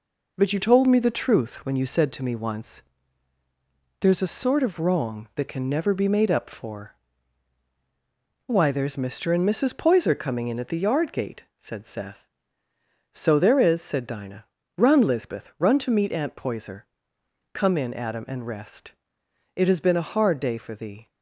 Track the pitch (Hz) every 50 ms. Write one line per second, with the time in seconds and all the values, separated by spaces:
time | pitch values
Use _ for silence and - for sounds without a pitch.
0 | _ _ _ _ _ _ _ - 196 196 202 196 - 220 240 254 262 262 254 247
1 | 226 240 240 - - - 233 156 117 113 - - - - 135 131 131 123 - -
2 | 156 135 - - 131 127 120 110 110 113 107 107 113 - - - _ _ _ _
3 | _ _ _ _ _ _ _ _ _ _ _ _ _ _ _ _ _ _ _ _
4 | - 190 185 - 196 175 - - - 254 269 302 277 208 170 - 160 180 185 165
5 | 123 110 110 107 107 - _ - 135 - - 135 127 131 139 151 165 202 196 185
6 | 196 196 202 208 220 202 165 123 - - - - - 113 107 104 104 - _ _
7 | _ _ _ _ _ _ _ _ _ _ _ _ _ _ _ _ _ _ _ _
8 | _ _ _ _ _ _ _ _ _ - 240 196 160 143 127 143 135 143 - 143
9 | 127 127 - - - 165 170 175 180 202 214 - 269 254 - - - 320 359 370
10 | - 185 143 - - 127 123 120 120 120 117 117 123 - 165 165 180 202 254 311
11 | 339 262 - 131 104 95 - - _ _ _ _ - - 117 101 110 - - 113
12 | 98 98 104 _ _ _ _ _ _ _ _ _ _ _ _ _ _ _ _ _
13 | _ _ _ - - 170 151 147 160 208 269 285 226 170 165 170 - - - 135
14 | 120 - 117 104 101 98 98 107 - _ _ _ _ _ _ - 208 262 311 294
15 | 220 139 127 110 - _ - 101 - - _ _ 151 196 262 285 - 262 233 208
16 | 202 - - 165 147 139 _ - - 135 117 110 - - 95 101 _ _ _ _
17 | _ _ _ _ _ _ _ _ _ _ _ - 208 190 185 160 131 120 - -
18 | 120 113 110 113 110 - 135 127 120 120 113 101 104 - - - _ - _ _
19 | _ _ _ _ _ _ _ _ _ _ _ - 185 175 190 156 - 180 175 175
20 | 156 - - 214 214 202 160 131 143 127 117 113 - - 110 101 117 107 101 107
21 | 110 _ _ _